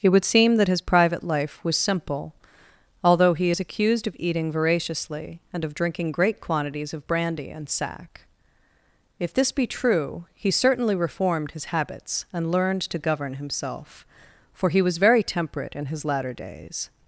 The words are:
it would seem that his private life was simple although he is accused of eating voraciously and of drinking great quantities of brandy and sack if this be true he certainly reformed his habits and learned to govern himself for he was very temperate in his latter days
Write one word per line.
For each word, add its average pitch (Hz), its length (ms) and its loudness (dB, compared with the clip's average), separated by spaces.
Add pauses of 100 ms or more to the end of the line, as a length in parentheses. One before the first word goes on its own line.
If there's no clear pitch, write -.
it 196 80 6
would 190 160 6
seem 233 320 6
that 208 100 4
his 180 140 2
private 170 420 4
life 151 400 -2
was 165 140 0
simple 156 560 -4 (680)
although 180 300 6
he 175 180 2
is 170 100 0
accused 214 480 0
of 185 100 -4
eating 165 340 -2
voraciously 160 880 -2 (120)
and 165 120 -4
of 151 100 -8
drinking 170 380 -2
great 190 260 0
quantities 147 540 -4
of 151 140 -10
brandy 165 420 -2
and 156 200 -12
sack - 520 -8 (1000)
if - 140 -4
this 294 180 2
be 254 160 0
true 170 580 -2 (100)
he 202 160 0
certainly 247 440 2
reformed 170 560 -2
his 151 140 -12
habits - 680 -6
and 165 180 -2
learned 185 320 0
to - 160 -6
govern 147 360 -2
himself 139 680 -8 (480)
for - 160 0
he 180 120 4
was 180 160 2
very 214 260 6
temperate 151 520 -6
in 147 120 -6
his 151 180 -8
latter 135 280 -2
days - 580 -12 (160)